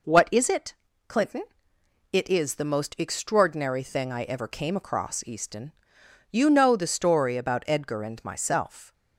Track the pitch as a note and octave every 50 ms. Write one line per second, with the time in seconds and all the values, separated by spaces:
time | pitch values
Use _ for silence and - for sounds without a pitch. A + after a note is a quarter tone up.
0 | _ D#3 D#3 F3 - - - A#3 C4 - G4 D#4 _ - - _ _ _ _ _
1 | _ _ - A3+ F#3+ - - C4+ G#4 _ _ _ _ _ _ _ _ _ _ _
2 | _ _ - - - - F#3+ F3+ D3+ C3+ - - D3+ D3 D3 C#3+ D3 - - -
3 | E3+ - - - - - A3 G#3+ F#3+ E3+ D3 D3+ C#3+ C3+ B2+ C3 C3 - - C#3
4 | C3 B2+ B2+ A#2+ A#2+ - B2+ B2+ A#2 - - - D3+ D#3 G3 G3 - - - G2+
5 | F2+ - - - - - A#2 G2+ - - - G#2 A#2+ D3+ _ _ _ _ _ _
6 | - - - _ _ _ - A3 C#4 D4+ D4 C#4 C4+ B3+ A#3+ G3 F3 D#3 - -
7 | - F3 E3+ D#3 C3+ B2 B2 B2 A#2+ C3+ B2 A#2+ - - D3+ D3 C#3+ - A#2 G#2+
8 | G#2+ A2 A2+ A#2 _ G2+ F#2+ - - - - D#3 G2 - - - - - _ _
9 | _ _ _